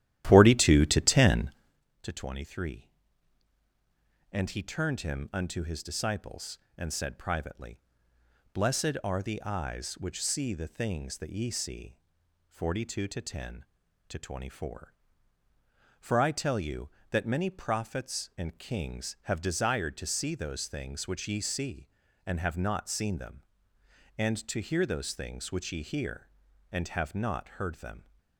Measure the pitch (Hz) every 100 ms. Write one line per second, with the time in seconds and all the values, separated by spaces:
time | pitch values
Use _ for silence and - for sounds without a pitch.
0 | _ _ - 98 107 127 - 73 76 -
1 | - 135 120 57 - - _ _ _ _
2 | - - 67 67 69 - 85 58 - _
3 | _ _ _ _ _ _ _ _ _ _
4 | _ _ _ 101 92 104 - - 160 131
5 | 80 69 73 98 90 92 80 78 - -
6 | 113 101 - - - - _ - 82 -
7 | 71 64 - 82 73 - 58 58 _ _
8 | _ _ _ _ _ - 107 135 160 139
9 | 101 92 101 107 - 98 69 60 - -
10 | 92 - - - 135 82 80 - 113 82
11 | 67 - 78 92 117 - - 60 58 -
12 | _ _ _ _ _ - 82 98 113 -
13 | 98 - - 80 60 62 - _ _ _
14 | _ - - 67 65 - 71 55 - _
15 | _ _ _ _ _ _ _ _ _ _
16 | - 120 143 151 151 120 76 64 64 -
17 | _ 110 110 135 190 185 - 113 113 135
18 | - - - - 82 - - 117 67 62
19 | - - - 95 92 85 113 123 78 -
20 | 92 - 143 165 78 65 - 76 65 71
21 | - 92 - 104 - - 139 71 - _
22 | _ _ - 87 85 82 98 104 - -
23 | 107 82 58 62 _ _ _ _ _ -
24 | - - 110 110 - 113 101 160 165 76
25 | - - 62 64 - 92 - 85 76 147
26 | 92 55 - _ _ _ _ 87 85 -
27 | 78 98 113 73 - - 95 - 58 55
28 | - _ _